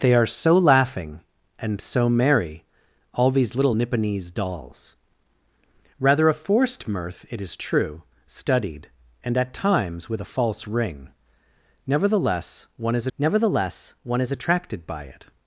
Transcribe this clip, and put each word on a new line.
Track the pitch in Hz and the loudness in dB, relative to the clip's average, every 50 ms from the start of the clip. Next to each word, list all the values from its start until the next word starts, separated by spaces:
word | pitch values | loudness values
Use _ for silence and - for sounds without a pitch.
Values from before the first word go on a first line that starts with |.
They | - 127 123 | 4 4 4
are | 120 117 | 4 4
so | 113 - - - 160 170 | 2 0 0 4 4 4
laughing, | 185 180 156 135 135 131 - - 92 82 76 76 82 _ _ _ _ _ _ _ - | 6 6 6 6 6 4 0 -4 -10 -10 -10 -12 -16 _ _ _ _ _ _ _ -8
and | - 110 104 98 | -4 -4 -4 -4
so | - - - 127 120 120 | -4 -2 0 2 2 4
merry, | 120 120 123 139 147 113 87 78 78 80 _ _ _ _ _ _ _ _ _ _ - | 4 4 4 4 4 2 2 -2 -10 -14 _ _ _ _ _ _ _ _ _ _ -2
all | - 123 131 | 2 2 2
these | 131 135 127 104 110 | 4 2 0 0 0
little | 123 135 135 | 0 2 2
Nipponese | 113 110 120 120 127 113 107 104 101 98 87 87 | 2 0 0 0 0 0 0 0 -2 -4 -6 -6
dolls! | 87 - 98 92 90 78 64 60 - - - - - _ _ _ _ _ _ _ _ _ _ _ _ _ _ _ _ _ _ _ _ _ | -4 -4 -4 -4 -4 -8 -10 -14 -18 -20 -20 -20 -20 _ _ _ _ _ _ _ _ _ _ _ _ _ _ _ _ _ _ _ _ _
Rather | 131 135 143 143 160 160 | 2 4 4 6 4 4
a | |
forced | 147 - - - 202 233 269 240 - - - | 2 2 -2 0 2 2 2 0 -2 -4 -4
mirth, | 110 101 92 85 87 87 - - - | -4 -4 -2 -4 -6 -8 -10 -12 -10
it | 123 104 | -8 -6
is | 101 87 - | -6 -8 -8
true, | - - - - 139 104 78 73 80 - _ _ _ _ | -10 -6 -2 0 0 0 0 -6 -12 -18 _ _ _ _
studied, | - - - - - 131 127 107 87 76 71 - - _ _ _ _ _ _ - | -14 -12 -6 -2 0 0 0 0 -4 -8 -10 -16 -20 _ _ _ _ _ _ -4
and | 127 120 | -2 0
at | 127 127 127 | 0 0 -2
times | - - - 202 196 135 101 87 85 85 - - | -6 -2 0 2 2 2 0 -2 -4 -8 -6 -6
with | 113 101 | -6 -6
a | - | -6
false | - - 135 120 113 101 - - 104 | -6 -2 0 0 0 -2 -4 -8 -4
ring; | 107 120 117 98 78 69 67 - _ _ _ _ _ _ _ _ _ _ _ _ _ _ _ | -2 -2 -2 -2 -6 -10 -16 -18 _ _ _ _ _ _ _ _ _ _ _ _ _ _ _
nevertheless | - 139 151 185 202 214 196 143 110 92 85 - - - - - _ _ | -2 0 2 2 2 2 2 2 0 0 -2 -4 -8 -10 -10 -14 _ _
one | - 113 117 120 | -4 -2 0 0
is | 120 110 127 _ | 0 -2 -4 _
nevertheless | - 143 156 190 214 226 208 151 113 95 90 - - - - - _ _ | 0 0 0 2 2 0 2 2 0 0 -2 -4 -8 -14 -14 -18 _ _
one | 123 120 123 | -4 -2 0
is | 131 117 | 0 -2
attracted | 139 127 - - 175 175 - _ 110 87 80 | -4 -4 -2 -2 -2 -2 -2 _ -8 -8 -6
by | - 85 76 73 | -10 -10 -10 -10
it. | 69 - - - - _ _ _ | -14 -16 -20 -20 -20 _ _ _